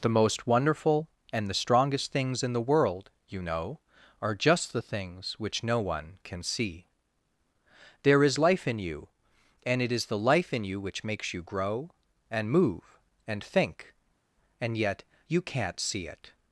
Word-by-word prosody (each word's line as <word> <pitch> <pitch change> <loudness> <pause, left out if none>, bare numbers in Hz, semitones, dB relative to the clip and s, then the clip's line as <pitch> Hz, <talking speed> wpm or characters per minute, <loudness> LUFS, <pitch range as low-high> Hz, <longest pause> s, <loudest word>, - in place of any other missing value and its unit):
The 120 - +2
most 110 0 +3
wonderful 150 +5 +3 0.2
and 110 -3 -2
the 95 - 0
strongest 135 +3 +3
things 130 -4 -1
in 125 -2 -2
the 120 -1 -1
world, 140 - +2 0.2
you 95 - -8
know, 80 -2 -5 0.4
are 105 - -1
just 160 - +3
the 120 - -1
things 95 -4 -7
which 105 +1 -4
no 115 +1 +1
one 80 -5 -4
can 90 -2 -11
see. 90 -2 -3 1.1
There 140 0 +7
is 145 -1 +4
life 175 +2 +4
in 120 -4 -1
you; 85 -6 -8 0.5
and 125 0 +1
it 125 -1 0
is 115 -3 0
the 110 - -2
life 145 - +4
in 125 -5 -1
you 100 0 -6
which 95 -2 -6
makes 105 -3 -4
you 90 - -8
grow, 105 - -4 0.4
and 110 -1 -2
move, 175 +6 +2 0.3
and 105 -2 -5
think: - - -1 0.7
and 115 -2 -3
yet 100 -3 -1 0.2
you 175 +3 +1
can't 135 - -4
see - - -2
it. - - -16
115 Hz, 170 wpm, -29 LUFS, 100-135 Hz, 1.1 s, There